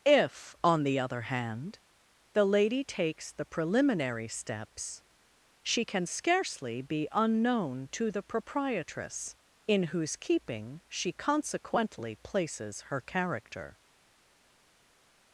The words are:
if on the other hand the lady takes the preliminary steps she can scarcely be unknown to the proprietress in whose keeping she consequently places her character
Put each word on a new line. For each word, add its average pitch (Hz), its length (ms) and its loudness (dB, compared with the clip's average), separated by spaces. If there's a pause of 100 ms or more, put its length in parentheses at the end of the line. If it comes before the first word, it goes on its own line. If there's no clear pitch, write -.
if 254 580 4
on 165 200 6
the 135 140 4
other 127 240 -2
hand 123 580 -4 (520)
the 208 140 6
lady 208 380 4
takes - 480 -4
the 147 120 -8
preliminary 160 840 2
steps - 760 -8 (580)
she - 220 0
can 180 220 -2
scarcely 156 760 0
be 151 320 -2
unknown 220 800 2
to 226 180 -2
the 202 120 -4
proprietress - 1120 -4 (320)
in 202 240 4
whose 165 240 -2
keeping 131 720 -4
she - 240 -4
consequently 226 1120 -2
places 131 640 -4
her 135 140 -4
character 123 760 -6 (1500)